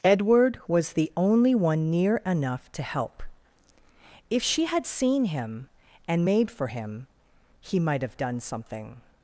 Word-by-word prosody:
Edward 230 +6 +5
was 170 -1 +1
the 160 -1 0
only 225 +8 +4
one 160 -7 +2
near 190 +7 +2
enough 140 -9 -3
to - - -8
help. - - -6 1.1
If 245 +2 +1
she 320 +7 +2
had 340 0 -2
seen 260 0 +1
him 125 - -6 0.4
and 170 0 +1
made 210 +5 +2
for 135 - -5
him, 115 0 -9 0.5
he 190 - -2
might 150 -5 0
have 130 -5 -7
done 125 -3 -4
something. 110 +1 -10
170 Hz, 150 wpm, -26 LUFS, -, 1.1 s, Edward